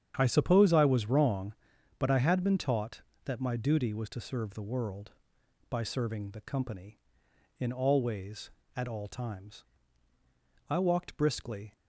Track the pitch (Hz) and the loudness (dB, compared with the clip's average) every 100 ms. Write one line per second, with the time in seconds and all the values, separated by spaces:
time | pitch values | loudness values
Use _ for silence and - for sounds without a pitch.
0 | _ - 131 - - 185 202 165 147 127 | _ 0 2 2 6 6 8 6 6 4
1 | 104 139 139 98 98 - _ _ _ _ | 2 4 4 2 -6 -12 _ _ _ _
2 | - 135 139 185 185 196 - 113 107 - | 0 2 2 2 2 0 0 -2 -2 -12
3 | _ _ - 123 127 120 117 156 123 107 | _ _ -8 -4 -2 -2 0 2 0 -4
4 | 107 123 - 127 107 110 104 127 110 95 | -6 -8 -6 -6 -6 -6 -6 -4 -4 -8
5 | 104 _ _ _ _ _ _ 120 113 135 | -14 _ _ _ _ _ _ -4 -2 -4
6 | 117 107 101 104 - 135 127 98 98 - | -4 -4 -8 -10 -6 -4 -4 -8 -12 -20
7 | _ _ _ _ _ _ 123 127 131 143 | _ _ _ _ _ _ -4 0 2 2
8 | 120 104 95 107 - - _ - 120 113 | 2 -4 -6 -12 -16 -20 _ -8 -6 -6
9 | 104 - 123 98 104 - _ _ _ _ | -8 -6 -6 -8 -12 -20 _ _ _ _
10 | _ _ _ _ _ _ _ 170 185 175 | _ _ _ _ _ _ _ -2 0 0
11 | - - 147 - - 101 104 _ | -4 0 0 0 -8 -10 -12 _